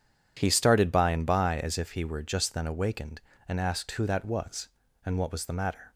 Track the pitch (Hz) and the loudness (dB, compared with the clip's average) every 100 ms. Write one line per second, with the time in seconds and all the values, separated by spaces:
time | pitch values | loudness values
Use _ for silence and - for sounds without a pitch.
0 | _ _ _ - 98 - 120 113 92 90 | _ _ _ 0 2 4 6 6 6 4
1 | 87 82 82 95 90 80 82 85 82 95 | 4 2 2 2 2 0 -2 -4 -4 -4
2 | 80 78 76 95 - 85 80 80 101 - | -4 -6 -4 -2 -2 -4 -4 -2 -2 -2
3 | 76 78 _ _ - 90 90 87 - - | -10 -12 _ _ -6 -2 -2 -2 -6 -4
4 | 107 98 107 113 - - - _ _ _ | 0 0 -2 -6 -6 -12 -14 _ _ _
5 | - 92 90 - - 87 95 - - | -4 -2 -2 -4 -6 -4 -4 -6 -16